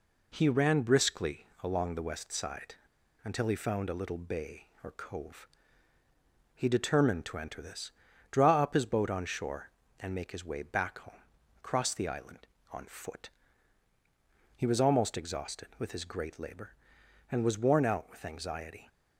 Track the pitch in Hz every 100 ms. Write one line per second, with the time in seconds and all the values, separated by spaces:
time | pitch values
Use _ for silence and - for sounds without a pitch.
0 | _ _ _ - 156 131 147 156 117 127
1 | - - 82 73 - _ 92 90 87 82
2 | 82 80 - - 73 71 - - _ _
3 | _ _ 110 101 113 101 - 101 95 87
4 | 92 87 87 87 76 78 - _ - -
5 | - 85 78 - - _ _ _ _ _
6 | _ _ _ _ _ _ 127 120 - 147
7 | 143 85 - 85 78 - 80 - - _
8 | _ _ _ 135 143 156 143 151 117 113
9 | 101 95 90 - 73 71 - _ _ _
10 | 98 92 87 90 87 73 73 101 90 -
11 | - - _ _ _ _ - 127 123 -
12 | 87 69 - - - _ _ 67 65 -
13 | - - - _ _ _ _ _ _ _
14 | _ _ _ _ _ _ 123 117 135 139
15 | 104 - 80 76 - - - - - 87
16 | 85 90 80 - 78 - 110 _ _ _
17 | _ - _ 123 117 101 123 151 127 98
18 | - - 87 78 87 80 82 - - _
19 | _